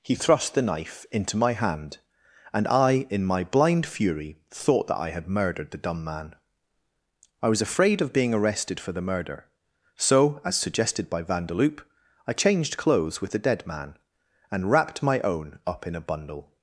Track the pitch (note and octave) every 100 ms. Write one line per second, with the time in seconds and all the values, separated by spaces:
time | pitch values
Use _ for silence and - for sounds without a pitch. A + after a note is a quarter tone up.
0 | - B2+ - D3+ - - A#2+ D#2+ E2 -
1 | - A2 G2 G#2 A#2+ A2 A2 D#2 D2+ -
2 | _ _ _ _ - G#2+ G#2+ B2+ C3 C3
3 | C#3 G2+ F#2+ F#2 F2+ C3 D#3+ E3+ D#3 -
4 | G2 D2+ D2+ - _ - - C3 - -
5 | E2 E2 D#2+ G2+ F#2+ E2 D2 D#2 F2 E2+
6 | D#2+ D#2 D#2 - _ _ _ _ _ _
7 | _ _ _ _ A#2 A2 G#2+ - G3 G3+
8 | D3 C3+ B2 A2 G#2 G#2 - F#2 - F2
9 | F2+ F#2 D#2 C#2+ _ _ _ _ _ -
10 | - C3+ D3 D3 F3+ F3+ - - A2+ -
11 | F2+ E2+ E2+ F2+ E2+ F2 D3 D3 - _
12 | _ _ - A#2+ G3 F#3+ D3 - - A#2+
13 | D#2+ - - G#2+ - F#2 - D#2 C#2+ -
14 | _ _ _ _ _ G2 F#2+ D3 - -
15 | C#3 C3 G2+ E2+ D2+ - - F2+ F2 E2+
16 | E2 D#2 D2 D2 - _